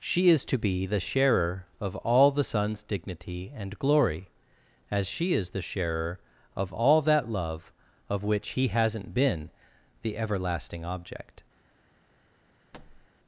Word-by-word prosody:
She 180 Hz, +1 st, +4 dB
is 160 Hz, -6 st, +5 dB
to 130 Hz, -, +1 dB
be 95 Hz, -4 st, -1 dB
the 105 Hz, +1 st, 0 dB
sharer 95 Hz, -6 st, +2 dB
of 100 Hz, -3 st, -4 dB
all 130 Hz, +4 st, +6 dB
the 145 Hz, +1 st, +1 dB
Son's 105 Hz, -3 st, -1 dB
dignity 90 Hz, -2 st, -6 dB
and 100 Hz, 0 st, -8 dB
glory, 135 Hz, -, +2 dB, 0.6 s
as 100 Hz, -2 st, 0 dB
she 175 Hz, -, 0 dB
is 90 Hz, -3 st, 0 dB
the 95 Hz, +1 st, -4 dB
sharer 85 Hz, -1 st, -3 dB, 0.3 s
of 95 Hz, -1 st, -3 dB
all 145 Hz, +7 st, +5 dB
that 150 Hz, -3 st, +3 dB
love 85 Hz, -7 st, -5 dB, 0.4 s
of 100 Hz, 0 st, -2 dB
which 105 Hz, 0 st, -1 dB
he 130 Hz, -2 st, +1 dB
hasn't 110 Hz, -2 st, 0 dB
been 120 Hz, -, +1 dB, 0.5 s
the 110 Hz, -2 st, -4 dB
everlasting 90 Hz, -6 st, -3 dB
object. 90 Hz, 0 st, -9 dB
100 Hz, 135 wpm, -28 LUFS, 90-125 Hz, 0.6 s, all